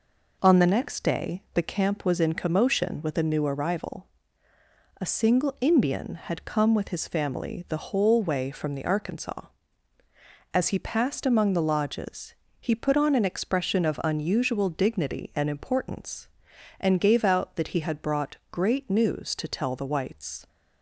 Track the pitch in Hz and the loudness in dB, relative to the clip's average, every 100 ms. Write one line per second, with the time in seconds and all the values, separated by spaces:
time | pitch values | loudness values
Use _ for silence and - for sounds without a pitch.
0 | _ _ _ _ 190 185 175 208 - - | _ _ _ _ 6 8 6 4 0 -2
1 | - 127 - 180 _ - - - 190 202 | -2 0 -4 -8 _ -4 -2 -2 -2 0
2 | 185 170 160 165 165 180 254 - - 147 | -2 2 0 0 0 2 2 0 -2 -2
3 | 156 160 160 156 147 139 156 175 - - | -4 -2 0 0 0 -2 -4 -4 -6 -12
4 | _ _ _ _ _ _ _ _ _ _ | _ _ _ _ _ _ _ _ _ _
5 | 175 - 220 247 285 - 269 339 151 101 | -8 0 2 4 0 0 4 4 4 -2
6 | - 165 - 170 - 214 220 220 196 165 | -6 -10 -8 -8 -4 0 2 2 0 -6
7 | - 160 147 127 - 170 - 156 - 196 | -4 -2 -2 -4 -6 -8 -6 -6 -2 0
8 | 214 233 180 135 131 - 147 139 - 202 | 4 4 2 -2 -2 -4 -6 -4 -2 -2
9 | - - - - - _ _ _ _ _ | -2 -8 -8 -10 -12 _ _ _ _ _
10 | _ _ - - _ 185 175 190 - 226 | _ _ -20 -20 _ -2 0 -4 -2 -2
11 | 254 - 269 233 208 180 156 151 143 - | -2 -2 0 2 2 2 2 0 -2 -6
12 | - - - _ _ _ - 226 - 285 | -10 -12 -18 _ _ _ -2 0 2 2
13 | 302 269 196 - - 185 - 185 165 147 | 2 2 0 -4 -2 -2 0 0 0 0
14 | 160 151 151 220 247 208 196 160 202 220 | -2 -2 0 0 0 0 -2 2 0 2
15 | 143 - - - 147 147 - 262 - - | -2 -4 -6 -2 -2 -4 -2 -2 -2 -12
16 | - - - _ _ - - - 190 185 | -12 -16 -18 _ _ -20 -20 -2 2 4
17 | 202 233 208 185 - - 156 175 156 156 | 4 4 4 2 0 -4 -2 -2 -2 -4
18 | 156 147 143 - _ - 190 269 - 196 | -2 -2 -4 -10 _ -2 0 0 0 2
19 | 226 - - - 151 - 135 131 135 143 | 2 0 -6 -8 -8 -4 -4 -4 -2 -2
20 | 131 - - - - _ _ _ | -4 -10 -14 -14 -18 _ _ _